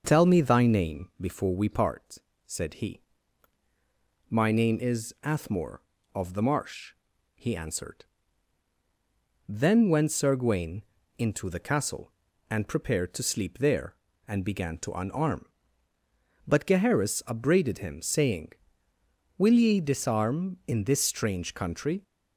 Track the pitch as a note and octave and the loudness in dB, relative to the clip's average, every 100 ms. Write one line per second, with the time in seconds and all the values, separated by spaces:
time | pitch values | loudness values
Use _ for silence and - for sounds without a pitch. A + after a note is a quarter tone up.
0 | - D3+ F3 F3 C3 A#2+ A#2+ G#2+ E2 D2+ | 4 6 8 6 6 6 6 4 0 -6
1 | - _ F2+ - G2 F#2 G#2 - G2 - | -14 _ -10 -2 -2 0 -2 0 -2 -2
2 | _ - _ _ _ - D#2+ - G2+ - | _ -20 _ _ _ -8 -8 -6 -10 -10
3 | _ _ _ _ _ _ _ _ _ _ | _ _ _ _ _ _ _ _ _ _
4 | _ _ _ A2 A2 A2 A2+ A2+ B2 A#2 | _ _ _ 0 2 2 2 0 -2 -4
5 | A2+ - D3 D#3 - G2 C#2 - _ _ | -6 -10 -4 -4 -4 -6 -6 -12 _ _
6 | _ G2 F2+ F#2 A#2 D3 - - - _ | _ -8 -6 -2 0 0 -4 -16 -18 _
7 | _ _ _ _ A#2+ F#2+ D#2+ - - - | _ _ _ _ -6 -6 -6 -8 -10 -16
8 | - _ _ _ _ _ _ _ _ _ | -20 _ _ _ _ _ _ _ _ _
9 | _ _ _ _ - G#2 D3 A#3 G#3+ D#3 | _ _ _ _ -14 0 4 6 6 4
10 | D3+ - C#3 C3+ B2 F#2+ E2 G2 _ _ | 2 2 0 2 2 0 -2 -10 _ _
11 | _ - A#2 - F#2+ E2+ - C#3+ - - | _ -4 -4 -2 -6 -8 -2 -2 -2 -10
12 | - _ _ _ _ A2 G#2 D#3 - G#2 | -14 _ _ _ _ -6 -2 -4 -2 -2
13 | F2+ - - A#2 F2+ - C#3+ F#2 - _ | -2 -6 -6 -4 -6 -2 0 0 -6 _
14 | _ _ - G2+ F#2 G2 F2 D#2+ - F2 | _ _ -8 -4 -4 -4 -6 -6 -8 -8
15 | F#2+ B2+ D#3 F2 - _ _ _ _ _ | -6 -4 -2 -4 -10 _ _ _ _ _
16 | _ _ _ _ - D3 - F#3 A#3 E3 | _ _ _ _ 0 0 2 2 4 2
17 | G2+ - - A#2 B2+ F#3 C#3 F2+ F2 D2 | 0 -4 -6 -4 2 2 2 -4 -8 -8
18 | - - C#3 F2 D#2+ _ _ _ _ _ | -4 0 0 0 -8 _ _ _ _ _
19 | _ _ _ - G3+ A#3+ A3+ G3+ C#3+ C3+ | _ _ _ 0 4 6 6 2 0 -2
20 | - A2 G#2+ D3+ F#3+ F3+ - A#2 G2+ C#3 | 0 0 0 0 -4 -8 -4 -2 0 0
21 | - - A2 F2+ E2+ - F#2 E2+ D3 F#3 | 0 -2 -4 -2 -6 -6 -6 -4 -4 -6
22 | _ _ _ | _ _ _